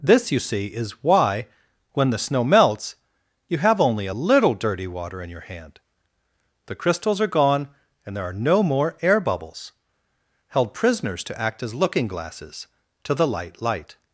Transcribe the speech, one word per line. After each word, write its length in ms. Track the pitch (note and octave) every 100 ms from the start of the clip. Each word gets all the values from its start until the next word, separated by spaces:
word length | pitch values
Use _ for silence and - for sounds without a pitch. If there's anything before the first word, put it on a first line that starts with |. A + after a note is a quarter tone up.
This, 300 | C#3 A#3+ -
you 80 | C3+
see, 280 | - G#2 G2+
is 360 | A2 A2 -
why, 440 | D3 F#3+ A#2 G2+ G#2+ _ _ _ _
when 160 | - C3+
the 80 | A2
snow 260 | - C3+
melts, 520 | A#2+ G#3 D3+ - - - _ _ _ _ _
you 120 | D#3
have 200 | G3 G#3
only 280 | C#3+ G#2+ G2
a 80 |
little 400 | G2+ F3 C4+ G#3
dirty 340 | G2+ A2 F#2 F#2
water 340 | F2+ E2+ F#2
in 80 | F2
your 120 | E2+
hand; 400 | - F2 D#2 _ _ _ _ _ _ _ _ _ -
the 80 | F#2+
crystals 440 | F3 E3+ G#3+ G3
are 80 | G#3
gone 400 | E3 C#3 C#3+ C#3+ _ _ _ -
and 100 | G2+
there 80 |
are 80 | F2+
no 320 | F#2+ B2+ G3
more 320 | F#3 C3+ D#3 -
air 180 | E3+ G#3+
bubbles 540 | E3+ F2+ D#2+ - - _ _ _ _ _ _ _ _
held 260 | C#3 A#2+
prisoners 480 | - A#3 A3+ A2 F2 -
to 120 | -
act 240 | A2 -
as 140 | A#2+ A#2
looking 320 | F#3+ E3 A2+
glasses 600 | F2+ D#2+ - - - - _ _ _
to 100 | -
the 140 | C#3 D#3+
light 340 | F#2 F2 -
light. 360 | A#2 G2 D2+ - _